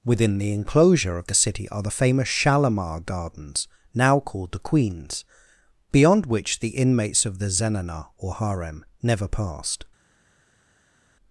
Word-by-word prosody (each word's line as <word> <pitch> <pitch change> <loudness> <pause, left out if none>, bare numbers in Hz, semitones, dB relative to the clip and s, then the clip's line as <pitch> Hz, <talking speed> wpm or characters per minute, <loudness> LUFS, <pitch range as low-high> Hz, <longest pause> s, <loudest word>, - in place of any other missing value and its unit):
Within 115 -4 +1
the 105 +1 -3
enclosure 105 - +3
of 85 - -14
the 100 - -8
city 105 +1 +3
are 105 0 -7
the 105 +1 -6
famous 130 +2 +1
shalimar 110 - +1
gardens, 80 -3 -6 0.3
now 135 +3 +5
called 95 -9 -10
the 100 - -9
Queen's, 100 - -2 0.7
beyond 175 +9 +6
which 110 -4 -2
the 115 +1 -5
inmates 125 -5 +3
of 95 -3 -8
the 100 -1 -3
zenana, 95 -7 -2
or 95 -1 -9
harem, 85 -7 -6 0.2
never 115 -4 0
passed. 90 - -6
105 Hz, 140 wpm, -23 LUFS, 90-125 Hz, 0.7 s, beyond